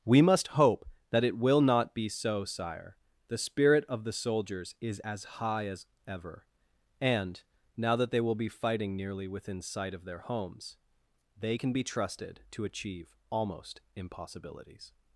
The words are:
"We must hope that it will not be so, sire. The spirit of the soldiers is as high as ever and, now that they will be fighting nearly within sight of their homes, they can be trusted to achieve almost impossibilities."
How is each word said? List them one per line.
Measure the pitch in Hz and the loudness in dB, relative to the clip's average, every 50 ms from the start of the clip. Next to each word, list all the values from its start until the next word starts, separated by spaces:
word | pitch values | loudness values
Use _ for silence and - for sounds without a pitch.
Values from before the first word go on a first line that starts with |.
| _ | _
"We | 110 120 139 | 8 8 10
must | 160 185 190 180 - - - 143 | 10 8 6 4 2 -2 4 6
hope | 147 123 104 - - - - _ _ _ | 6 6 6 2 -6 -18 -20 _ _ _
that | - 117 123 | 2 2 2
it | 120 92 | 2 0
will | 117 117 131 139 151 | 2 4 6 6 8
not | 147 131 123 120 113 - _ | 8 6 6 4 2 0 _
be | 117 110 107 | -4 -4 -4
so, | - - - 113 107 101 98 | -6 -2 -2 -2 0 0 -4
sire. | - - - 90 85 82 - 85 87 - _ _ _ _ _ _ | -6 -8 -8 -8 -8 -8 -10 -12 -16 -20 _ _ _ _ _ _
The | _ 117 | _ -6
spirit | 113 - - _ - 143 143 147 151 143 | -6 -6 -4 _ 4 6 6 6 6 4
of | - 131 110 110 | 0 -6 -4 -4
the | 113 104 | -6 -6
soldiers | - - 123 113 110 101 98 101 92 87 - - _ | -4 -2 -2 0 0 -2 -4 -6 -8 -8 -12 -12 _
is | 120 117 104 | -8 -6 -6
as | - - 107 104 98 - | -6 -8 -10 -10 -10 -12
high | - - - 117 110 107 110 104 | -14 -10 -6 -4 -2 -2 -2 -4
as | 101 95 90 - _ _ _ _ | -6 -8 -10 -12 _ _ _ _
ever | - 98 90 85 85 80 82 _ _ _ _ _ _ _ _ _ _ _ _ | -12 -12 -12 -12 -14 -16 -16 _ _ _ _ _ _ _ _ _ _ _ _
and, | 135 131 123 107 95 92 90 - _ _ _ _ _ _ _ | 0 2 2 2 0 -4 -8 -12 _ _ _ _ _ _ _
now | - 113 117 117 | -2 0 0 2
that | 120 123 117 | 2 2 0
they | - 117 | 2 0
will | 117 113 110 | 2 2 0
be | 107 117 | -2 -4
fighting | 107 - - - 117 113 107 107 98 98 | -6 -6 -4 -2 -2 -2 -2 -2 -4 -4
nearly | 95 98 98 98 98 98 | -6 -6 -6 -6 -8 -8
within | 95 95 98 _ - 98 92 | -8 -10 -10 _ -8 -10 -10
sight | 87 - - 104 98 95 92 | -10 -8 -8 -6 -6 -6 -8
of | 90 90 | -10 -12
their | 92 87 | -12 -12
homes, | 85 - - 123 113 98 87 - - - - - _ _ _ _ _ _ _ _ _ _ _ _ | -12 -8 -6 -6 -6 -6 -8 -10 -14 -18 -18 -20 _ _ _ _ _ _ _ _ _ _ _ _
they | - - 110 117 | -8 -4 -4 -4
can | 120 - 131 | -2 -2 -2
be | 123 131 131 | -2 -2 -4
trusted | - - 120 101 92 - - 107 - 90 - - _ | -4 -4 -4 -4 -4 -6 -10 -12 -14 -14 -18 -20 _
to | - - 107 | -8 -6 -6
achieve | 98 - - - 104 92 87 82 _ _ _ _ _ | -6 -6 -8 -10 -8 -10 -10 -14 _ _ _ _ _
almost | - 110 110 101 87 - - - - - _ _ _ | -4 -2 -2 -2 -4 -8 -12 -16 -18 -20 _ _ _
impossibilities." | 101 92 87 - - 87 - - 90 - - - - - - - - - - _ _ _ _ _ | -12 -12 -12 -10 -12 -14 -12 -14 -14 -14 -14 -16 -16 -18 -20 -20 -20 -20 -20 _ _ _ _ _